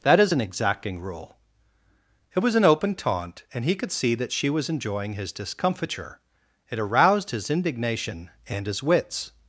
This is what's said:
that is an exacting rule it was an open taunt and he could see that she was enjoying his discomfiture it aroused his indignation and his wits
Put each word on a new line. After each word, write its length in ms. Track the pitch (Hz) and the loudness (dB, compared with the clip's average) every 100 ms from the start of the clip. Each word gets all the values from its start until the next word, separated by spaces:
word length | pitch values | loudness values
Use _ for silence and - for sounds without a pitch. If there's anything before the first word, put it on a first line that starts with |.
that 180 | - 175 | 6 6
is 140 | 202 | 6
an 100 | 156 | 2
exacting 580 | 104 - 107 101 101 90 | 0 0 0 0 -4 -6
rule 380 | 92 85 80 _ _ _ _ _ _ _ _ _ _ 180 | -8 -10 -14 _ _ _ _ _ _ _ _ _ _ -2
it 40 | |
was 160 | 233 | 2
an 80 | 226 | 6
open 320 | 190 156 202 196 | 6 6 2 -2
taunt 480 | - 92 87 - _ | -4 -4 -6 -14 _
and 120 | 123 127 | -4 -2
he 100 | 190 | -2
could 160 | 214 | -4
see 240 | - 123 117 | -2 0 0
that 160 | 120 | -2
she 180 | - 143 | -2 -2
was 200 | 156 139 | -2 -2
enjoying 440 | 156 113 101 104 | -4 -4 -4 -6
his 180 | 104 95 | -6 -8
discomfiture 880 | - 101 - 185 185 165 - 71 - _ _ _ _ _ | -8 -10 -2 -2 -2 -6 -6 -10 -16 _ _ _ _ _
it 80 | 113 | -4
aroused 540 | 104 120 170 208 180 | 0 4 6 4 -2
his 180 | 113 - | -6 -2
indignation 800 | 156 175 120 120 113 - 85 87 _ - | 0 0 -2 -4 -2 -6 -10 -14 _ -8
and 200 | 98 101 | -6 -4
his 160 | 98 | -2
wits 480 | 139 170 - - - _ | 2 2 2 -10 -12 _